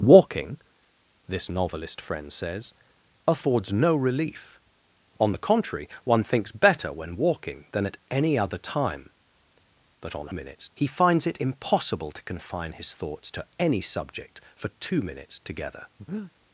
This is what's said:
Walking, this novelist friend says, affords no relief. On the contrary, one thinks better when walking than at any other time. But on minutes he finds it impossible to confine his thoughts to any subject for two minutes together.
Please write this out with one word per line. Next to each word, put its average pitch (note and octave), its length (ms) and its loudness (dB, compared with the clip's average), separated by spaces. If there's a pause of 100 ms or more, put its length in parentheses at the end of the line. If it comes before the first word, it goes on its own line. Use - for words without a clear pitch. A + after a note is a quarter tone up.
Walking, A2 560 8 (720)
this F#2 180 -6
novelist E2 540 -4
friend D2+ 320 -8
says, F#2 400 -8 (540)
affords A#2+ 440 2
no D3+ 240 4
relief. C3+ 640 -4 (600)
On G#2 160 4
the - 120 -6
contrary, G3+ 440 0 (160)
one A#2 180 4
thinks A2 300 -2
better C3 400 4
when D#2+ 240 -8
walking F#2 560 -2
than G2+ 120 0
at F#2+ 120 -4 (120)
any C#3 300 0
other G2 200 -2
time. D#2+ 520 -4 (920)
But - 140 -10
on D2 160 -8
minutes C#2 440 -10
he D3+ 100 0
finds E3+ 400 2
it - 160 -4
impossible A#2+ 680 -2
to - 100 -14
confine E2+ 520 -8
his - 200 -8
thoughts - 380 -10
to - 120 -10 (160)
any D3+ 220 2
subject - 580 -8 (160)
for - 120 -10 (120)
two F3 220 -2
minutes C#2 380 -10
together. D2 480 -10 (680)